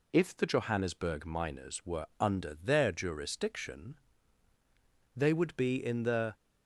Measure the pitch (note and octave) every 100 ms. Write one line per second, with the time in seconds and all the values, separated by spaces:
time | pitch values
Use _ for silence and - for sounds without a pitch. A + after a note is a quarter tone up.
0 | _ D3+ F#3 - F#3 C3 - G#2 F#2 -
1 | E2+ D2+ D#2+ D#2+ D#2+ C2 C2 - F2+ D#2+
2 | D#2 _ G#2+ F#2+ E2 D2+ F2 D3+ B2 E2
3 | F#2 D#2 C#2+ - G#3+ - - C2 - D#3
4 | _ _ _ _ _ _ _ _ _ _
5 | _ A#2+ D3 D#3+ E3+ - B2+ C3 A#2+ A#2+
6 | A#2 A#2 A2+ - _ _